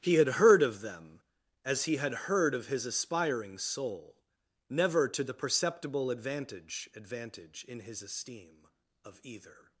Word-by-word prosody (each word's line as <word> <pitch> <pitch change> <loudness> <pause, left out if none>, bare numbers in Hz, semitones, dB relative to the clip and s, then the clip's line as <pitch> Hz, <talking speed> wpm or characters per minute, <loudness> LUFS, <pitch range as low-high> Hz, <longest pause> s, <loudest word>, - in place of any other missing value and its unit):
He 175 -2 +3
had 155 -4 +6
heard 205 - +9
of 105 -5 -1
them, 80 -7 -13 0.4
As 135 +1 0
he 155 -1 0
had 140 -3 -4
heard 175 -7 +2
of 120 -3 -7
his 130 -3 -3
aspiring 120 - -2
soul - - -5 0.5
Never 170 +3 +2
to 140 - -3
the 130 -1 -8
perceptible 150 -7 -1
advantage 125 - -7
advantage, 110 -7 -12
In 120 -2 -13
his 110 -2 -11
esteem, 95 -7 -12 0.4
of - - -19
either. - - -18
130 Hz, 145 wpm, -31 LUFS, 110-150 Hz, 0.5 s, heard